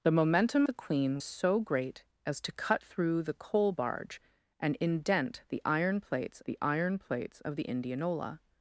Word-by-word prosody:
The 165 - +6
momentum 175 - +6
the 270 - -1
Queen 140 - 0
so 185 +8 +1
great 130 - -2 0.2
as 145 -1 -2
to - - -3
cut 220 - +1
through 165 -3 0
the 155 -1 -3
coal 205 +2 +2
barge, 120 -8 -4 0.4
and 150 -2 +1
indent 165 -2 +1
the - - -5
iron 175 +7 +3
plates 165 - -5
the - - -6
iron 170 +6 +2
plates 120 - -6
of 150 -1 -5
the - - -2
Indianola. 140 +7 -3
165 Hz, 165 wpm, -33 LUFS, 145-190 Hz, 0.4 s, The